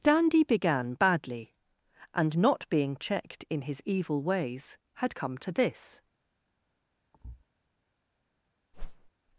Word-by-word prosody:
Dandy 320 +1 +6
began 160 - +1
badly, 125 -9 +1 0.6
and 160 -1 +1
not 175 - +3
being 140 -4 +1
checked 195 +8 -5
in 155 -2 -3
his 140 0 -8
evil 165 -8 -2
ways, 155 -8 -3 0.2
had 250 -2 -3
come 130 -1 -6
to 185 +7 -7
this. - - -2
160 Hz, 95 wpm, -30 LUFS, 140-195 Hz, 0.6 s, Dandy